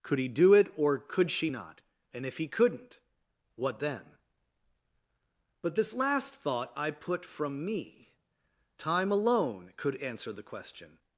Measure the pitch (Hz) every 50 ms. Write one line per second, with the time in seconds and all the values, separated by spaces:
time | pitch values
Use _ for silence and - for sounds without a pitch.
0 | - - 147 131 131 127 113 143 175 190 202 208 196 202 - 160 151 147 143 127
1 | - - - 190 180 - - - 160 160 131 113 92 76 - - _ _ _ _
2 | _ _ - 123 131 131 - - 160 139 - - 233 240 156 117 - - - _
3 | _ _ _ _ _ _ _ _ _ _ _ - 123 135 120 - 143 147 135 98
4 | - - - _ _ _ _ _ _ _ _ _ _ _ _ _ _ _ _ _
5 | _ _ _ _ _ _ _ _ _ _ _ _ - 170 156 208 208 - - 247
6 | 262 277 285 277 - - - - - 147 131 120 127 - - 143 147 156 147 -
7 | - 143 135 135 - - - - 151 143 139 139 156 196 226 185 110 82 - -
8 | - _ _ _ _ _ _ _ _ _ _ _ _ _ _ - - 156 165 180
9 | 190 196 202 202 208 233 247 226 170 131 104 92 90 92 - - - 143 135 131
10 | 143 131 117 107 - 117 104 101 101 - - 101 90 - - - 90 78 78 _
11 | _ _ _